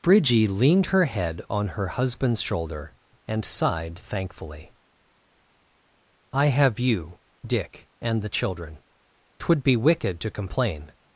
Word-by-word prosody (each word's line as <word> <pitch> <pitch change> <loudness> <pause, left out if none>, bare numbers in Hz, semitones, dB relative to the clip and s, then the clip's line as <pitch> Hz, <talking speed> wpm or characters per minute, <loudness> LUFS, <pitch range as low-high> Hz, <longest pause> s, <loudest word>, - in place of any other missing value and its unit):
Bridgie 140 - +6
leaned 135 - +4
her 190 -1 +4
head 90 - -4
on 105 -1 -1
her 95 0 -4
husband's 125 -2 0
shoulder 80 -3 -4 0.3
and 110 -1 -2
sighed 80 +1 +1
thankfully. 90 -7 -9 1.6
"I 140 +2 +3
have 135 -5 +3
you, 95 -9 -1 0.3
Dick, - - -4
and 115 -2 -1
the 105 - -5
children! 85 -6 -3 0.6
'Twould 165 -4 +2
be 130 -1 +4
wicked 115 - +2
to 110 - -2
complain." 95 - -3
110 Hz, 125 wpm, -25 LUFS, 85-130 Hz, 1.6 s, Bridgie